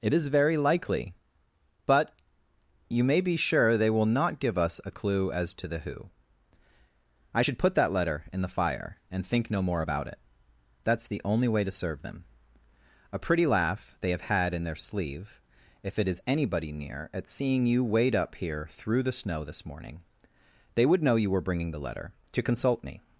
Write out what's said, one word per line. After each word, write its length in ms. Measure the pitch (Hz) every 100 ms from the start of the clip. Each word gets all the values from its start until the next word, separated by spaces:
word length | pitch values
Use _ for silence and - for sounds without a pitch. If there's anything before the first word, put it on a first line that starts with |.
"It 120 | 110
is 160 | 160 147
very 280 | 143 147 160
likely; 560 | 143 175 - 82 60 - _ _ _ _ _ _
but 260 | - 139 151 _ _ _ _ _ _ _ _
you 140 | 117
may 180 | 127 160
be 140 | 185
sure 420 | 170 - 156 113 113
they 140 | 110
will 160 | 110 110
not 320 | 123 175 156
give 180 | 123 90
us 240 | 85 -
a 80 | 98
clue 400 | - 101 98 95
as 220 | 82 87
to 140 | - 78
the 120 | 80
'who.' 300 | 73 65 - _ _ _ _ _ _ _ _ _ _ _ _
I 100 | 113
should 180 | 123 123
put 160 | 185
that 180 | 185 101
letter 320 | 92 82 73 -
in 80 | 95
the 140 | 92
fire, 440 | - 85 58 50 - _
and 160 | 95 92
think 240 | 120 117
no 120 | 101
more 200 | 92 85
about 280 | 80 73 69
it. 120 | - _ _ _ _ _ _
That's 240 | - 117 -
the 140 | 104
only 240 | 98 110 123
way 160 | 107
to 80 | 98
serve 300 | - 87 73
them. 240 | - 85 - _ _ _ _ _ _ _ _
A 80 | -
pretty 280 | - 165 165
laugh 480 | 101 82 101 - _
they 100 | 92
have 180 | 87 -
had 240 | 101 90
in 100 | 85
their 120 | 85
sleeve, 680 | 78 - 104 78 71 101 - _ _ _ _
if 160 | 98 -
it 100 | 95
is 140 | 90 -
anybody 440 | 147 123 85 78
near, 380 | 76 71 69 78
at 120 | 95
seeing 400 | - - 139 131
you 180 | 120 120
wade 320 | 123 101 127
up 200 | 107 80
here 320 | - 85 76 76
through 320 | - - 120
the 120 | 127
snow 300 | - 98 80
this 220 | 76 -
morning! 380 | 80 73 55 80 _ _ _ _ _ _ _
They 100 | -
would 160 | 131 180
know 140 | 147
you 160 | 117 101
were 100 | 95
bringing 300 | 82 87 85
the 80 | 78
letter, 320 | 65 53 - _ _
to 100 | -
consult 400 | 123 120 127 120
me." 180 | - - _